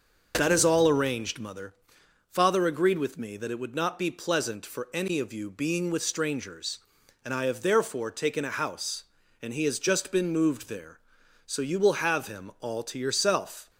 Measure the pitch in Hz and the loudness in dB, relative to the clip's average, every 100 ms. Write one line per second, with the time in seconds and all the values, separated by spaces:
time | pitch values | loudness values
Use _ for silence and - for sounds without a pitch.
0 | _ _ _ - 151 170 165 165 165 143 | _ _ _ -2 2 4 6 6 6 6
1 | 135 120 107 - 104 98 98 _ _ _ | 2 -2 -6 -8 -10 -10 -14 _ _ _
2 | _ _ _ - 180 185 175 147 185 180 | _ _ _ 4 4 6 2 4 2 4
3 | 131 - 110 104 117 120 127 135 175 - | -2 -4 -8 -6 -6 -4 -4 -2 -2 0
4 | 175 - - 165 120 104 - - - 170 | -4 -2 0 2 0 -6 -8 -10 -6 -4
5 | 185 165 110 110 104 95 147 175 175 165 | -2 -2 -2 -6 -8 -4 -2 0 0 0
6 | - - 156 139 98 80 - - _ _ | -2 -2 -2 -2 -8 -10 -10 -10 _ _
7 | _ _ 123 131 131 117 170 220 220 127 | _ _ -6 -2 -2 0 4 4 2 -4
8 | 113 - 151 156 139 117 147 90 - - | -6 -2 -2 0 -4 -4 -4 -4 -8 -8
9 | - _ _ _ 117 131 151 123 - 190 | -12 _ _ _ -8 -2 0 0 0 0
10 | - 185 180 160 160 135 - 101 80 - | 2 0 2 2 2 0 -8 -10 -12 -20
11 | _ _ _ _ - - 135 185 202 143 | _ _ _ _ -8 -4 -2 4 4 4
12 | 160 160 110 101 98 - 120 113 117 131 | 2 0 -2 -12 -14 -10 -6 -6 -6 -4
13 | 131 - 202 175 92 - - | -2 2 4 2 -2 -14 -18